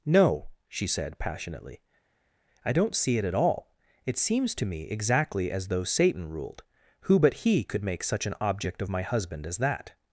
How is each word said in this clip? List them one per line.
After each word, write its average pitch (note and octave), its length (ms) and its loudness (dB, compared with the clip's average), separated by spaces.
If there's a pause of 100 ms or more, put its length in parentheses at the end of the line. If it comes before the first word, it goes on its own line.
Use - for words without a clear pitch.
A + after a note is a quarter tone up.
No," D3 420 4 (200)
she - 200 -4
said, D2+ 320 -4
passionately, D#2+ 640 -8 (800)
"I - 80 0
don't F3+ 240 2
see A#2+ 220 2
it G2+ 60 0
at F2+ 120 0
all; - 360 0 (320)
it C3 140 -2
seems B3 380 0
to - 100 -2
me D#2+ 240 -4
exactly G#2+ 580 0
as F#2+ 200 -4
though F#2 160 0
Satan F2 440 0
ruled. D#2 360 -8 (380)
"Who F#3+ 180 6
but D3 260 4
he G3+ 160 4
could G2+ 220 -4
make F#2 180 -4
such - 240 -2
an G2+ 140 -2
object G2+ 420 -2
of F#2 80 -4
my F#2 140 -2
husband E2+ 420 -4
as F2 140 -6
that? C3 340 -4 (200)